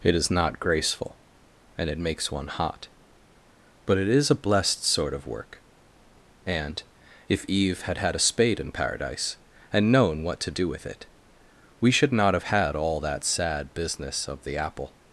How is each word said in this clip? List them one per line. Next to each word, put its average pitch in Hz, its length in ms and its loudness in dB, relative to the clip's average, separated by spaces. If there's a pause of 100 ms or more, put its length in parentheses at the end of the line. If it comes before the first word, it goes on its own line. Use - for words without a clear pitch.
It 87 140 4
is 80 160 0
not 90 280 2
graceful, - 600 -2 (580)
and 80 120 -2
it 76 80 -4
makes 82 340 -4
one 71 160 -6
hot; - 420 -6 (960)
but 98 120 4
it 95 100 2
is 143 240 4
a 139 40 6
blessed - 500 0
sort 71 280 0
of 69 140 -8
work, - 360 -12 (800)
and 76 360 -4 (460)
if - 180 0
Eve 95 360 0
had 87 160 -4
had 90 180 0
a 90 40 -4
spade 117 400 2
in 71 120 -6
Paradise - 680 -6 (360)
and 107 180 4
known 90 320 4
what 82 180 -4
to 90 100 -4
do 90 160 0
with - 200 -6
it, - 200 -12 (760)
we 120 100 6
should 135 220 4
not 101 200 4
have 87 120 0
had 87 300 2
all 78 260 -2
that 73 220 -4
sad 76 520 -4
business 78 520 -6
of 71 160 -10
the 71 140 -6
apple. 73 380 -6 (180)